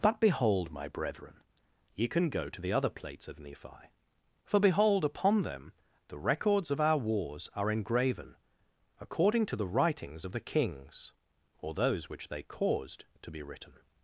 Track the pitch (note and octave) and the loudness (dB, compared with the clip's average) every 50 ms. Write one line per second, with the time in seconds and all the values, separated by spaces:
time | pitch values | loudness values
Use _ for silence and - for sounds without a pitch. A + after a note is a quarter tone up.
0 | - G#3 A3+ - A3+ G#3 C#3+ - B2+ A2 G2+ F#2+ F2 D2+ - C#2+ C#2+ C#2+ - - | 4 4 4 6 4 4 4 4 4 4 4 2 0 -2 -4 -6 -6 -6 -4 -2
1 | D#2 D#2 - - - - - - _ _ _ _ _ _ _ _ _ _ _ - | -2 -2 -4 -6 -14 -16 -16 -20 _ _ _ _ _ _ _ _ _ _ _ -2
2 | A2 A#2 - - F#3 D#3 G#2 F2+ D2 C#2+ - - F2+ F2+ G2+ C3+ C#3 A2+ - - | -2 0 2 0 0 2 0 -2 -4 -4 -8 -6 -4 0 0 0 0 -2 -4 -6
3 | - D2 C#2+ - - - D2 D2+ D2 C#2+ C#2 - - C2+ C2+ - - - _ _ | -12 -12 -10 -10 -12 -12 -12 -12 -12 -14 -14 -14 -14 -16 -16 -16 -20 -20 _ _
4 | _ _ _ _ _ _ _ _ _ - - G3+ F#3+ F#3+ E3 F#3 G#3+ G#3+ G3+ G3 | _ _ _ _ _ _ _ _ _ 2 4 6 6 6 6 6 6 6 6 4
5 | D#3 C#3+ - - - G3 A3 G#3+ D#3+ F2+ C#2 C2+ C2+ D#2+ - _ _ _ _ _ | 2 0 -2 2 2 4 4 4 2 0 -4 -6 -10 -16 -20 _ _ _ _ _
6 | _ - - D2 D#2+ G#2 C#3+ - - G#3 G3+ G3+ F3+ - C#3+ C#3+ D3+ D#3 D#3+ D3 | _ -12 -10 -2 0 0 0 2 2 2 2 2 2 -2 0 2 2 2 2 2
7 | A#2 G#2+ A2 G#2 E2+ C#2+ D2 D2+ - - - G#2+ G2+ G#2+ G#2+ A2 G2+ - A#2 A#2+ | 2 0 0 0 -2 -4 -6 -8 -10 -8 -4 -2 0 0 0 0 0 0 2 2
8 | B2+ C3 A#2+ - C#2 C2 - _ _ _ _ _ _ _ _ _ _ _ _ _ | 2 2 0 -2 -8 -14 -16 _ _ _ _ _ _ _ _ _ _ _ _ _
9 | - - - - E3 G#3 G#3+ A#3 A3 - B2 G#2 G2+ F2+ F#2 A#2+ D3+ C3+ - - | -12 -8 0 2 2 4 4 2 0 0 0 -2 -2 0 2 2 2 2 0 -2
10 | - C#2 D2+ D#2+ E2 F#2 F#2+ A#2+ - - - D#3 B2 F#2+ D2+ C2+ C2+ D2 - - | -8 -10 -8 -8 -8 -6 -6 -6 -8 0 0 2 2 2 -2 -8 -14 -14 -12 -12
11 | - - _ _ _ _ _ _ _ _ _ _ - D#2 D#2+ F#2 A2+ C3+ A2 E2+ | -12 -12 _ _ _ _ _ _ _ _ _ _ -6 -6 -2 0 2 2 0 -2
12 | D#2+ - D#2 D2 - - D2+ D2+ C#2 _ - - G3 G3 B2+ D2+ C2+ C2+ - - | -4 -8 -10 -10 -8 -8 -8 -8 -8 _ -6 -2 0 0 0 0 -2 -8 -12 -16
13 | - _ _ _ - - D#2 D#2 D2 C#2+ C#2 - - C2+ C2 C2 _ _ _ _ | -16 _ _ _ -14 -12 -10 -10 -10 -10 -12 -14 -14 -20 -20 -20 _ _ _ _